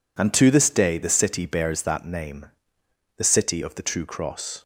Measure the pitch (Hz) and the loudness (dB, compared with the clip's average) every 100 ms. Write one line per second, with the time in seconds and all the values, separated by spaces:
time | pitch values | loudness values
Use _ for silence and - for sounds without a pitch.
0 | _ - 104 - 131 143 - - 92 82 | _ -2 0 6 6 6 4 2 2 2
1 | 85 - 101 - 85 85 80 78 - 78 | -2 0 0 -2 -4 -2 -2 -2 -4 -6
2 | 82 87 76 71 - _ _ _ _ _ | -6 -8 -8 -12 -18 _ _ _ _ _
3 | _ _ - - - 85 80 - - 90 | _ _ 2 2 0 -6 -8 -8 -8 -6
4 | 78 - 76 - - - | -8 -8 -8 -8 -12 -12